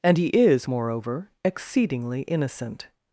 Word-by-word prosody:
And 175 -1 +6
he 170 -1 +2
is, 140 - +5
moreover, 120 - -4
exceedingly 135 - -1
innocent. 135 -8 -5
135 Hz, 115 wpm, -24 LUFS, 120-175 Hz, -, And